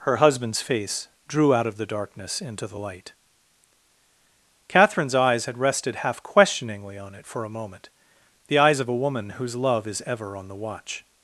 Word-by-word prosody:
Her 135 -3 +2
husband's 125 -6 +3
face 100 -4 -3 0.2
drew 150 -2 +4
out 115 -2 +2
of 110 -2 -7
the 110 - -5
darkness 105 -2 -7
into 105 - -9
the 105 - -12
light. 100 -3 -11 1.6
Catherine's 180 -8 +5
eyes 125 -3 +3
had 125 -1 -8
rested 135 +1 0
half - - -4
questioningly 120 - +2
on 100 0 -15
it 100 - -20
for 115 - -8
a 105 - -9
moment, 110 -4 -13 0.6
the 145 - +3
eyes 150 -1 +6
of 130 - -3
a 120 - -2
woman 120 -6 -3
whose 120 +1 -7
love 125 -4 0
is 105 -3 -6
ever 110 -5 -7
on 95 0 -14
the 95 - -15
watch. 105 -3 -9
120 Hz, 180 wpm, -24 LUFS, 105-135 Hz, 1.6 s, eyes